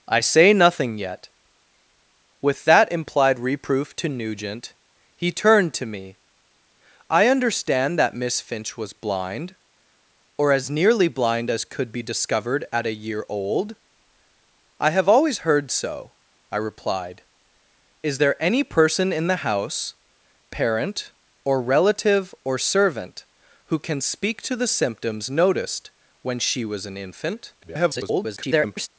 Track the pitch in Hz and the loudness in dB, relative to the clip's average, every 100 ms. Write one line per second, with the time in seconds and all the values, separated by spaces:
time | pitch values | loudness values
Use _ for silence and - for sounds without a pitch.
0 | - 117 - 156 185 208 175 - 127 107 | 0 0 4 6 6 8 6 4 -4 -4
1 | 92 92 - _ _ _ _ _ _ _ | -8 -10 -16 _ _ _ _ _ _ _
2 | _ _ _ _ 143 139 - 175 226 170 | _ _ _ _ -2 0 6 6 6 0
3 | 156 147 135 127 123 139 - 135 147 - | -2 2 2 2 -2 -4 -2 -2 -2 -6
4 | 156 127 110 104 101 110 - _ _ _ | -6 -4 -6 -6 -8 -8 -14 _ _ _
5 | _ _ 175 - 214 220 175 - 117 104 | _ _ -4 2 4 6 4 -4 -8 -8
6 | 95 95 _ _ _ _ _ _ _ _ | -12 -20 _ _ _ _ _ _ _ _
7 | _ 165 226 269 240 - - 131 139 170 | _ 4 4 4 0 -2 0 0 0 2
8 | 123 117 123 - - 113 110 - 107 - | 0 0 -4 -4 -6 -10 -8 -10 -12 -8
9 | 107 95 92 107 180 - _ _ _ _ | -4 -4 -4 -6 -10 -14 _ _ _ _
10 | _ _ _ - 147 139 120 151 190 233 | _ _ _ -2 2 2 0 2 2 4
11 | 170 131 117 117 117 113 - - 120 120 | 2 2 0 0 -2 -4 -6 -6 -6 -6
12 | 117 113 - 113 110 143 - 117 113 110 | -6 -6 -2 -2 0 -4 -2 -2 -2 -6
13 | 107 107 - 104 98 131 208 220 _ _ | -6 -6 -6 -6 -2 -2 -4 -12 _ _
14 | _ _ _ _ _ _ _ _ 151 175 | _ _ _ _ _ _ _ _ 0 2
15 | 170 233 320 233 165 147 143 - 90 73 | 4 4 4 -2 2 0 0 -6 -4 -8
16 | - _ _ _ _ 104 110 - 113 95 | -12 _ _ _ _ -6 -6 -6 -4 -4
17 | 90 92 _ _ _ _ _ _ _ _ | -6 -14 _ _ _ _ _ _ _ _
18 | 151 135 143 - 170 247 - - 156 - | -6 2 2 2 0 0 0 2 4 2
19 | 190 160 170 185 135 101 113 - - _ | 0 0 -2 -2 0 -2 -2 -6 -10 _
20 | _ _ _ _ _ - 123 110 107 - | _ _ _ _ _ -2 -2 0 -4 -8
21 | - _ _ _ 139 135 120 139 190 208 | -14 _ _ _ -2 0 2 4 4 2
22 | 214 202 185 - 135 131 - 196 196 123 | 2 2 0 -8 -4 -2 0 2 2 0
23 | 92 - _ _ _ _ _ 156 - 143 | -10 -16 _ _ _ _ _ -6 -4 -4
24 | - - 208 220 - 240 240 - 139 110 | -4 -4 -4 -4 -6 -4 -2 0 -2 -2
25 | 117 107 104 143 190 143 92 - - _ | -6 -6 -4 2 2 2 -4 -10 -12 _
26 | _ _ 127 123 - 131 110 104 98 98 | _ _ -6 -4 -4 -2 -4 -6 -6 -10
27 | 95 - 156 226 - _ - - 170 - | -12 -6 -6 -6 -14 _ -12 -2 0 0
28 | 98 147 214 202 139 156 135 - - | -2 -2 -2 -6 0 0 0 -4 -10